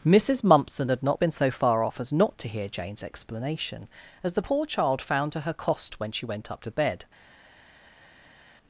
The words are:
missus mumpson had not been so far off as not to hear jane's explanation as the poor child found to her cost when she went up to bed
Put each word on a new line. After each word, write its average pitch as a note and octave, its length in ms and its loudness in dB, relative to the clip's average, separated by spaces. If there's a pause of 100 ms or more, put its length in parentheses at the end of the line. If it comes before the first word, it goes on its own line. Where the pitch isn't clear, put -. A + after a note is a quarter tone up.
missus G#3+ 380 6
mumpson D3 480 4
had B2+ 140 0
not C#3 160 0
been E3+ 140 2
so C3+ 200 2
far A2+ 320 2
off - 160 -4
as B2+ 140 -4
not G3 240 2
to - 100 -6
hear G#2 220 -6
jane's F#2+ 340 -8
explanation A2+ 840 -6 (360)
as F3+ 80 -2
the G3+ 100 -2
poor C#4+ 240 0
child C#3+ 380 0
found D3 300 -2
to D#3+ 80 -6
her D#3 140 -4
cost - 440 -2
when A2 140 -6
she - 140 -6
went G#2+ 260 -8
up - 120 -10
to A2+ 80 -8
bed A#2+ 340 -2 (1600)